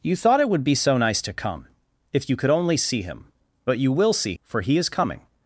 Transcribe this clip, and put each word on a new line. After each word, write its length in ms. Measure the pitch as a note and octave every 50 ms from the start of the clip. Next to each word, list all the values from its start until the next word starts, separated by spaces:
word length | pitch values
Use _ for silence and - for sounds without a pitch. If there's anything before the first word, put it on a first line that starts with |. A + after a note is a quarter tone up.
| -
You 120 | D#3 F3+
thought 260 | - - A3+ B3+ C#4
it 80 | D4 A#3+
would 140 | G3 D3+ B2+
be 100 | C#3+ C#3
so 240 | - - C#3+ C3+
nice 240 | B2 A#2 A2 G#2 -
to 100 | - -
come, 360 | G2 - - G#2+ F2 D#2+ - - _ _ _ _ _ _ _ _
if 160 | - C#3 -
you 80 | - C3
could 140 | - C#3+ C3+
only 260 | D3+ E3+ F3 E3+ E3
see 280 | C#3 - - - A2+ F#2
Him. 220 | F2 C#2 A1 - - _ _ _ _ _ _ _
But 120 | A#2+ B2+
you 140 | A2+ C3+ C3
will 220 | C3 E3 G3+ A3+ G#3
see 200 | - - G#2+ F2 - _
For 180 | _ - A2+
He 140 | F2+ B2+ C#3+
is 140 | E3+ E3+ -
coming. 320 | - - - G#2 C#2+ C#2 - _ _ _ _